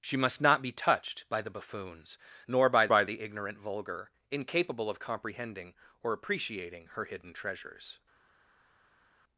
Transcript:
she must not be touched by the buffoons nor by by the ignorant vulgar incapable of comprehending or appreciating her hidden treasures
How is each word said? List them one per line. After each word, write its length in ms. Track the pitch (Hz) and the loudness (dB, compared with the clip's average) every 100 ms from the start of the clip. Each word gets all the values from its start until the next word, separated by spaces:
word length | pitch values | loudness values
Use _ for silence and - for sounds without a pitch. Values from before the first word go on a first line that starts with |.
she 160 | - 135 | -2 0
must 240 | 131 - | 0 4
not 220 | 147 143 | 6 6
be 80 | 131 | 2
touched 580 | - - 123 - - - | 0 2 2 0 -14 -4
by 140 | 110 | -4
the 80 | 107 | -4
buffoons 640 | 98 - 107 95 82 78 - - - - | -10 -10 -10 -10 -12 -16 -16 -18 -20 0
nor 220 | 127 131 | 4 8
by 180 | 120 110 | 8 8
by 200 | 107 | 6
the 160 | 101 110 | 6 -2
ignorant 380 | 107 104 101 101 | -8 -6 -8 -6
vulgar 520 | 104 101 92 87 107 _ _ | -6 -6 -6 -10 -12 _ _
incapable 580 | 143 131 170 175 117 107 | -8 -2 -2 0 -2 -4
of 100 | 98 | -4
comprehending 760 | - 110 113 101 117 95 90 _ _ _ | -6 -6 -6 -8 -10 -10 -14 _ _ _
or 120 | 117 | -4
appreciating 760 | 104 - 101 - 104 87 87 82 | -4 -2 -4 -4 -8 -8 -12 -12
her 120 | - | -10
hidden 300 | 104 95 90 | -8 -10 -12
treasures 680 | 80 104 92 - - - - _ _ _ _ _ _ _ _ _ _ _ _ _ | -10 -8 -8 -12 -16 -18 -20 _ _ _ _ _ _ _ _ _ _ _ _ _